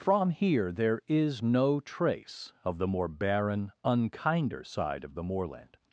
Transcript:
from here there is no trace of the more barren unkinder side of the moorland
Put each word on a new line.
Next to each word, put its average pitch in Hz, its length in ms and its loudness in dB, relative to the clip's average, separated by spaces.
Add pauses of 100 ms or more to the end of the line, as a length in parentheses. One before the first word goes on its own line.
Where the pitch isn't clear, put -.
from 190 300 4
here 147 420 2
there 113 380 0
is 151 340 0
no 131 380 4
trace - 720 -4 (100)
of 90 140 -2
the 92 100 0
more 92 220 0
barren 101 640 0 (100)
unkinder 120 800 0
side 71 380 -4
of 71 100 -12
the 82 100 -6
moorland 87 520 -6 (180)